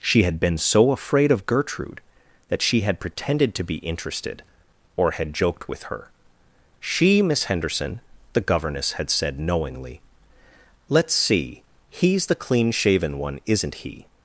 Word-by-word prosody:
She - - +5
had 85 -2 -1
been 85 -1 +1
so 110 - +5
afraid 145 +2 +2
of 105 -9 +2
Gertrude 130 +5 -3 0.5
that - - -2
she 120 - +4
had 100 -4 -2
pretended 140 - -1
to 90 - -4
be 85 -2 -5
interested 85 +1 -7 0.5
or - - +2
had 75 -2 -6
joked 85 +2 -2
with - - -9
her - - -10 0.7
she, 200 +4 +4
Miss 155 -9 +2
Henderson, 85 -5 -3 0.3
the - - +3
governess 75 -5 -1
had - - -6
said 70 0 0
knowingly, 70 -7 -5 0.9
"Let's - - +3
see, 60 -2 +1 0.3
he's 185 +1 +1
the 175 - +1
clean 120 -5 +1
shaven 95 -10 +2
one, 70 -1 -7
isn't 110 -2 0
he?" - - -13
90 Hz, 150 wpm, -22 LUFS, 80-130 Hz, 0.9 s, She